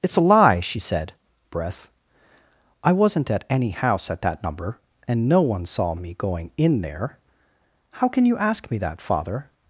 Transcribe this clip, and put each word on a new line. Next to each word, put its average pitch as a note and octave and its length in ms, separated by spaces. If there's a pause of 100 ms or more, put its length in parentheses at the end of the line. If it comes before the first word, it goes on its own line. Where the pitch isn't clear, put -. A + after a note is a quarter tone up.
"It's - 140
a F#3+ 40
lie!" E3+ 380
she - 200
said, D#2+ 340 (360)
breath. F2 400 (920)
"I F3 100
wasn't F#3+ 380
at - 180
any B2+ 220
house G#2+ 380
at E2+ 140
that E2+ 200
number, E2 360 (280)
and A#2 220
no F#3 120
one G2 260
saw E2+ 280
me F2 200
going E2+ 420
in D3+ 240
there. E2 380 (760)
How B3+ 160
can B3+ 160
you A#3+ 120
ask G#3+ 340
me A2 80
that, F2 220
father?" F#2+ 500 (180)